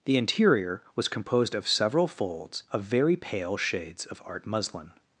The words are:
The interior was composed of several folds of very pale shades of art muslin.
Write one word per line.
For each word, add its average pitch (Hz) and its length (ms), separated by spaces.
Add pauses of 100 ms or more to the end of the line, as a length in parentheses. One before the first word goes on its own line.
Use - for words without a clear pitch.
The 135 120
interior 110 640 (140)
was - 120
composed 117 460
of 104 140
several 135 400
folds 85 640
of 107 100
very 123 340
pale 98 400
shades 85 520
of - 180
art 90 220
muslin. 95 460 (280)